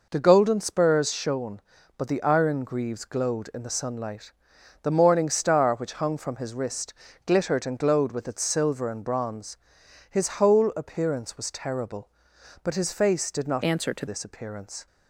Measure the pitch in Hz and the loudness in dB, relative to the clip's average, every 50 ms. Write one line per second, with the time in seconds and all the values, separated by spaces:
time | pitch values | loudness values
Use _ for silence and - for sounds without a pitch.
0 | _ _ - 151 131 180 180 196 208 214 226 208 - - _ 185 175 165 156 151 | _ _ -6 4 8 8 10 10 8 4 2 -2 -2 -4 _ 2 4 4 4 4
1 | 147 - - - - 156 139 131 123 110 101 98 _ _ _ _ _ _ _ - | 2 0 -4 -4 -4 -2 -2 -2 -4 -8 -10 -14 _ _ _ _ _ _ _ -8
2 | 135 - 143 123 - 147 151 160 160 156 147 139 127 - 127 123 120 117 113 110 | -4 -4 -4 -2 2 2 4 4 4 2 0 -2 -6 -4 -4 -4 -4 -4 -6 -8
3 | - _ - 127 127 123 120 110 107 - - 120 117 120 - - - 127 120 117 | -12 _ -4 -2 -2 -2 -2 -4 -8 -10 -12 -12 -10 -8 -8 -6 -6 -6 -8 -8
4 | 113 107 107 104 - - _ _ _ _ _ _ - - _ _ - 147 156 160 | -8 -10 -10 -12 -16 -20 _ _ _ _ _ _ -20 -20 _ _ -2 0 4 6
5 | 170 175 170 170 160 151 - - - 170 160 151 135 123 120 117 123 - - - | 6 8 6 6 2 0 -2 -2 2 2 4 4 4 4 2 0 -4 -12 -6 -6
6 | 160 151 156 147 - 143 123 - 131 113 113 127 135 120 - - - - _ _ | -4 -4 -4 -4 -6 -8 -8 -6 -8 -8 -6 -6 -6 -6 -6 -8 -10 -12 _ _
7 | - - - _ _ - 175 190 - - 156 127 - 131 127 123 147 143 151 151 | -20 -20 -20 _ _ 2 2 2 2 2 -2 -2 -2 -4 -6 -2 0 2 2 2
8 | 143 123 113 120 - 127 - - - - - 160 151 151 139 127 127 117 113 110 | 2 0 -4 -8 -8 -8 -8 -6 -6 -2 0 0 0 0 0 -2 -4 -6 -6 -6
9 | 101 123 123 127 123 117 110 110 101 - - _ _ _ _ _ _ _ - - | -6 -4 -2 -2 -2 -4 -6 -10 -14 -16 -20 _ _ _ _ _ _ _ -20 -20
10 | - _ - 196 180 - - - 202 202 208 214 220 214 - - 151 - - - | -20 _ -4 -4 -4 -4 0 2 4 6 6 6 4 2 -2 -6 -10 -8 -6 -4
11 | 165 160 147 123 113 - - - - - - - - 139 131 131 120 107 110 104 | -2 -2 -2 -4 -6 -10 -12 -12 -12 -12 -12 -8 -8 -6 -6 -6 -6 -6 -8 -12
12 | 104 _ _ _ _ _ _ _ - - - - _ 175 151 190 175 - - - | -12 _ _ _ _ _ _ _ -20 -20 -20 -8 _ -4 -4 -2 -4 -4 0 0
13 | 208 202 190 156 - - - 151 135 147 139 127 - 170 165 165 - - 120 - | 2 2 2 0 -4 -6 -6 -6 -4 -2 -4 -2 0 -2 -2 -2 -2 -6 -6 -6
14 | - 104 101 - - 104 - - 117 107 104 104 95 - - - - _ _ _ | -8 -8 -8 -10 -12 -14 -14 -12 -12 -10 -10 -12 -12 -14 -16 -18 -18 _ _ _
15 | _ | _